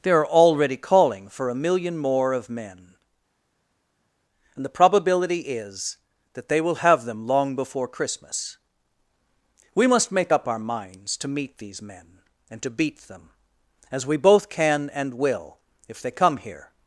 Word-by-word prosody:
They 185 - +1
are 155 -3 +5
already 150 -5 +5
calling 120 - +3
for 125 +5 -6
a 120 - -5
million 175 +4 -2
more 130 -2 0
of 125 -1 -5
men, 95 -6 -13 1.6
and 135 - -9
the 135 - -10
probability 180 -2 +3
is 100 -8 -8 0.4
that - - -15
they 150 +1 +2
will 170 -1 -2
have 170 -9 +4
them 115 -1 -10
long 135 0 +1
before 130 -1 -5
Christmas, - - -7 1.2
We 235 +5 +5
must 240 -3 +3
make 180 -4 0
up 150 -3 +2
our 115 -2 -3
minds 100 -4 -7
to 140 - -8
meet 140 -1 -7
these 100 -3 -14
men, 95 -3 -20 0.3
and 110 0 -16
to 135 - -5
beat 150 +5 -5
them, 85 -4 -21 0.6
as 130 0 -5
we 155 +2 -1
both 200 +1 +6
can 150 -3 0
and 135 -3 -6
will 140 +3 -4 0.3
if - - -15
they - - -7
come - - +2
here." - - -17
135 Hz, 165 wpm, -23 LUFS, 115-165 Hz, 1.6 s, both